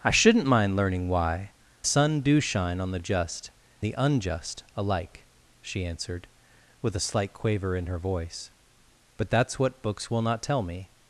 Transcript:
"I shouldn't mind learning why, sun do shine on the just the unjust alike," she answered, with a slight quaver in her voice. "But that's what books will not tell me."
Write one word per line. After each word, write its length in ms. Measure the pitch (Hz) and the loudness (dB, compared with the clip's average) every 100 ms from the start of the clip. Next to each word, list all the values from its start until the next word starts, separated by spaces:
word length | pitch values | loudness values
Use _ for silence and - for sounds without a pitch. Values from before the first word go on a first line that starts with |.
"I 60 | 117 | 4
shouldn't 380 | - 220 233 135 | 6 6 6 6
mind 280 | 120 101 | 4 4
learning 340 | 98 98 92 90 | 2 2 2 0
why, 420 | 90 82 85 98 _ _ _ | 2 2 -2 -6 _ _ _
sun 380 | - 143 147 151 | 0 2 2 2
do 200 | 135 147 | 4 4
shine 400 | - 104 90 90 | 2 0 0 -2
on 120 | 92 | -4
the 80 | 92 | -4
just 500 | 87 95 85 - - _ _ _ | -2 0 0 -6 -14 _ _ _
the 100 | 107 110 | -6 0
unjust 680 | 139 139 92 80 - - - - | 0 2 0 -6 -8 -14 -12 -6
alike," 480 | 101 92 85 - _ _ _ _ | -2 -2 -4 -16 _ _ _ _
she 240 | - 98 87 | -10 -6 -6
answered, 400 | 82 - 87 - _ _ - _ _ | -6 -8 -10 -12 _ _ -20 _ _
with 140 | 117 95 | -4 -4
a 100 | - | -2
slight 260 | 113 101 | -2 -4
quaver 440 | - 113 104 95 90 | -2 -2 0 -2 -2
in 100 | 87 | -4
her 140 | 90 | -4
voice. 500 | 95 90 82 - - _ _ _ _ _ _ - | -2 -4 -6 -12 -18 _ _ _ _ _ _ -8
"But 120 | 110 | 0
that's 300 | 117 127 - | 2 0 0
what 240 | 131 - | -2 0
books 260 | 107 101 - | -6 -6 -4
will 120 | 117 | 0
not 200 | 113 117 | 0 -2
tell 220 | - 143 | -2 -2
me." 260 | 90 90 95 _ | -2 -8 -12 _